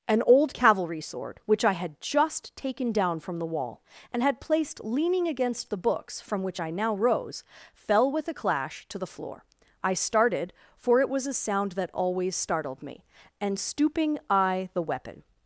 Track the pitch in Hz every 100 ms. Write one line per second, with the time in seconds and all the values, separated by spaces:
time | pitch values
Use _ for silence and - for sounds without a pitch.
0 | - 220 233 262 294 - 247 196 170 160
1 | - 123 120 - - 208 226 175 170 151
2 | - 285 311 - - - 269 254 247 208
3 | 185 165 - 170 165 160 123 117 _ -
4 | - 240 269 277 - 320 302 - 220 247
5 | 339 370 339 247 247 233 - 196 226 180
6 | - - - 196 190 180 160 175 220 202
7 | 240 170 107 - _ - - _ - 208
8 | 269 302 302 - 202 147 135 - - 185
9 | 180 - - - _ _ _ _ 190 185
10 | - 220 233 156 175 _ _ _ 247 240
11 | 269 269 262 262 - 202 202 175 185 -
12 | 185 180 185 185 - 165 147 131 143 -
13 | _ - - _ 202 196 - - 302 320
14 | 311 302 - 196 190 185 185 185 160 131
15 | - - _ _